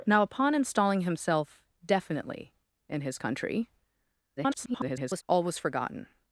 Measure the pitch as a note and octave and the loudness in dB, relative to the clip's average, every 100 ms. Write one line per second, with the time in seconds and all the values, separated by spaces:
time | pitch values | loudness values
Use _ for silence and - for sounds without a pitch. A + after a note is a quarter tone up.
0 | - G#3 G3+ - C#4 D4+ C4 - G3+ G3 | 6 4 4 2 2 2 2 2 2 2
1 | F3 E3 - D#3+ D3 - _ _ E3+ F#3+ | 0 -2 2 0 0 -10 _ _ 0 0
2 | - G#2+ - - - _ _ _ - D3 | 2 -6 -6 -12 -14 _ _ _ -8 -6
3 | C3+ - A2 - - G#3+ A3+ _ _ _ | -6 -4 -4 -2 -2 -2 -4 _ _ _
4 | _ _ _ - C4+ C#4 - B3 E3 C3 | _ _ _ -4 -4 -4 -6 -4 -4 -4
5 | C3 F#3 - F3+ F3 - D#3+ C3 - - | -4 -6 0 2 2 -2 -2 -2 -4 -8
6 | - _ _ | -14 _ _